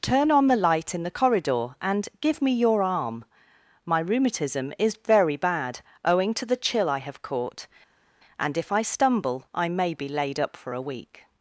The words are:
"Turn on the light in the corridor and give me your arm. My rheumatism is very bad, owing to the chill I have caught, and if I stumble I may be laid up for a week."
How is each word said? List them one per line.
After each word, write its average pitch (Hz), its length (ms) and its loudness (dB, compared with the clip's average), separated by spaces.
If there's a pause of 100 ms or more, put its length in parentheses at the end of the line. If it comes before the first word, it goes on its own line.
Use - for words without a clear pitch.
"Turn 285 300 2
on 277 160 6
the 254 80 6
light 165 400 0
in 170 80 -4
the 175 80 -6
corridor 139 680 0
and 196 260 -2 (140)
give 302 200 0
me 269 100 2
your 233 300 2
arm. 135 440 -2 (600)
My 165 140 2
rheumatism 165 800 0
is 214 260 0
very 180 320 4
bad, 151 440 -2 (240)
owing 185 300 4
to - 100 -6
the 240 100 0
chill 220 340 -2
I 139 100 0
have 135 220 -12
caught, - 460 -6 (720)
and 147 180 -2
if 165 160 -4
I 214 100 0
stumble 180 640 0 (100)
I 175 140 -2
may 175 260 -2
be 139 140 -8
laid 143 300 -4
up - 180 -4
for 123 180 -10
a 127 80 -6
week." 131 460 -12 (140)